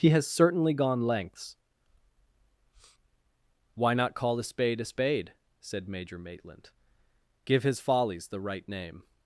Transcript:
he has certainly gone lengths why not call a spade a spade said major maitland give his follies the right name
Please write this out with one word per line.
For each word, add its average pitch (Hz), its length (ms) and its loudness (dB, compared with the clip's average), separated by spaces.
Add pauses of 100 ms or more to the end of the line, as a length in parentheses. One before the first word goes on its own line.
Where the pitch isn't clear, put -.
he 165 80 8
has 156 160 4
certainly 170 480 2
gone 131 280 0
lengths 117 560 -4 (2250)
why 117 180 2
not 123 220 0
call 120 240 0
a 117 40 -6
spade 117 380 -2
a 113 40 -4
spade 127 480 -2 (260)
said 95 280 -10
major 90 300 -10
maitland 87 540 -16 (760)
give 131 160 4
his 135 180 0
follies 117 500 0
the 101 100 -8
right 98 280 -8
name 92 360 -10 (220)